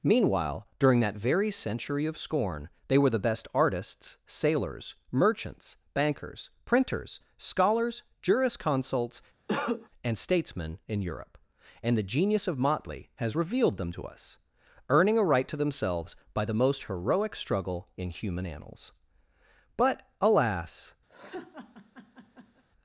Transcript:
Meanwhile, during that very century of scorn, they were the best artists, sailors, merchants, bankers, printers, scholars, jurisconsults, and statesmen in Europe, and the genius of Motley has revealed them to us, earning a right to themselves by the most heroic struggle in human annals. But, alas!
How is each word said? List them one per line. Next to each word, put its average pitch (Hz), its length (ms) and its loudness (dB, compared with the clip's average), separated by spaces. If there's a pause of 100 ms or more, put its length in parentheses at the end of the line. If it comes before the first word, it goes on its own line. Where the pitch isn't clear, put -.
Meanwhile, 98 600 2 (140)
during 131 220 6
that 107 160 0
very 165 360 0
century 143 540 -4
of 156 120 -6
scorn, 90 520 -4 (180)
they 135 100 4
were 139 120 6
the 113 100 2
best 113 340 -2
artists, 123 720 -2
sailors, 101 720 -2 (160)
merchants, 156 640 0 (180)
bankers, - 560 -4 (140)
printers, - 560 0 (180)
scholars, 226 640 0 (200)
jurisconsults, 147 1000 0 (840)
and 117 140 0
statesmen 87 680 -2
in 104 140 -2
Europe, - 360 -6 (440)
and 117 140 2
the 107 80 2
genius 185 440 2
of 147 100 -2
Motley 143 580 -2
has 113 220 -2
revealed 170 420 0
them 87 140 -2
to - 140 -8
us, - 340 -14 (500)
earning 190 300 4
a 214 60 4
right 139 240 4
to - 80 -6
themselves 107 600 -2 (160)
by 107 140 0
the 107 80 -2
most 131 320 2
heroic 139 500 -2
struggle 92 520 -2 (100)
in 90 120 -4
human 92 360 -4
annals. - 460 -12 (840)
But, 254 320 0 (140)
alas! 117 720 2 (1900)